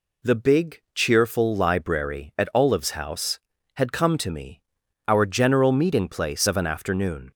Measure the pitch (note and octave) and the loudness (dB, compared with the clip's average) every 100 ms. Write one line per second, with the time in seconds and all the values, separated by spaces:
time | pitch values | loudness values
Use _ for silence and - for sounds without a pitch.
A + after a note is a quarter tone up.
0 | _ _ A#2 A#2 C3+ D3 E3 - _ - | _ _ -2 0 4 2 0 -12 _ -4
1 | - A2+ A#2 - A2+ G#2 F2 F2+ E2 D#2 | 4 4 4 0 0 2 2 2 0 -4
2 | C#2+ C#2+ D2 - G2+ A#2+ C#3 F#2+ - D2 | -4 -8 -8 -4 0 2 2 0 -4 -8
3 | D2 - - - _ _ _ - B2+ - | -10 -8 -6 -8 _ _ _ -6 -4 0
4 | E3 D#3 G2 D#2 C2+ D#2 _ _ _ _ | 0 0 -4 -8 -12 -18 _ _ _ _
5 | - G#2+ G#2 G#2 B2+ C3+ C3 C3 F3+ C#3 | 0 2 2 2 2 4 2 2 2 0
6 | F2+ - D#2+ D2 G2+ F#2+ E2 D2+ - F#2+ | -2 -4 -6 -2 -2 0 -2 -4 -4 -2
7 | G2 D2 C2 | -2 -4 -12